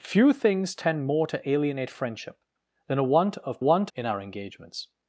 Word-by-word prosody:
Few 250 +9 +5
things 195 -8 +1
tend 160 -6 -2
more 155 +3 +1
to 150 - -7
alienate 140 -2 -1
friendship 120 -5 -8 0.5
than 135 - -1
a 135 - +2
want 165 +10 +3
of 130 -2 -9
want 170 +10 +3
in 125 -1 -7
our 100 - -2
engagements. 100 0 -12
145 Hz, 175 wpm, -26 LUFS, 130-190 Hz, 0.5 s, Few